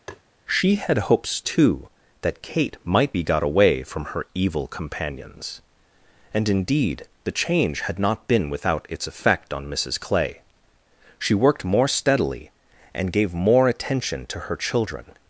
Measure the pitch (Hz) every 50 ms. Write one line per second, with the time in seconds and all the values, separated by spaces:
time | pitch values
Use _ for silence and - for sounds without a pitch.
0 | _ - - _ _ _ _ _ _ - - - - 185 202 202 - - 170 107
1 | 95 - 120 - - - - - _ - - - 156 117 78 65 67 - _ _
2 | _ _ _ _ - 87 - - - - - 156 143 - - - _ 87 90 107
3 | 139 135 - 90 82 - 80 78 76 73 76 95 104 92 73 65 67 - - 80
4 | 73 - - - - _ _ 92 95 95 78 78 67 - - - 80 73 - -
5 | 80 76 69 64 58 55 50 - - - - - _ _ _ _ _ _ _ _
6 | _ _ _ _ - - - 107 110 104 98 98 90 - 135 156 135 87 67 -
7 | - _ _ _ _ 98 - - - - 175 175 127 85 71 - - - 90 87
8 | 98 101 110 - _ - 123 110 80 71 71 - - 92 82 73 - - 82 -
9 | - 80 - - - 117 95 - - _ 73 71 71 73 73 - - 67 62 -
10 | - - 104 87 78 62 - - _ _ _ _ _ _ _ _ _ _ _ _
11 | _ - _ _ - - 110 98 120 143 147 - - 92 95 113 131 139 - -
12 | - 135 139 131 85 67 65 58 - - _ _ _ _ _ - - - - -
13 | 95 95 90 104 - 190 87 85 90 104 117 127 131 127 117 - - - 135 131
14 | - - - 65 62 - - 90 - - 85 - - - - 120 110 - 73 58
15 | 60 - - _ _